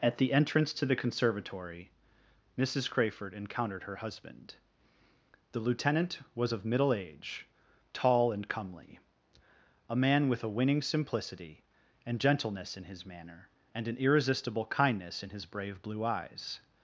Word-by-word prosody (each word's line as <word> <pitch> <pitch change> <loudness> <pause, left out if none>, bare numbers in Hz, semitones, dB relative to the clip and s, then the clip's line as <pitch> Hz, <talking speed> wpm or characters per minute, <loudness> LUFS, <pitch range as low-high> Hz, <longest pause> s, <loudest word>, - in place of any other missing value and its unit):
At 120 0 +3
the 130 0 +3
entrance 150 +1 +4
to 150 -2 -1
the 130 - +4
conservatory, 100 -8 -2 0.7
Missus 130 0 +1
Crayford 105 -5 -1
encountered 105 -1 -4
her - - -8
husband. - - -11 1.0
The - - -3
lieutenant 145 +9 +1
was 120 0 0
of 110 -3 -4
middle 125 +4 +4
age, 90 -9 -8 0.5
tall 120 -2 +5
and 105 0 -6
comely. 95 -7 -7 0.9
A 115 - -2
man 135 +2 +5
with 120 -1 0
a 115 - -2
winning 130 +7 +3
simplicity 115 - -3 0.4
and 120 0 -2
gentleness 110 -10 +1
in 95 - -11
his 95 -1 -13
manner, 85 -2 -16 0.2
and 115 +1 -4
an 115 +1 -4
irresistible 130 -5 +3
kindness 110 -13 +1
in 100 - -10
his 100 -1 -9
brave 100 -2 -8
blue 110 +1 -6
eyes. 115 +1 -4
115 Hz, 145 wpm, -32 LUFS, 100-130 Hz, 1.0 s, tall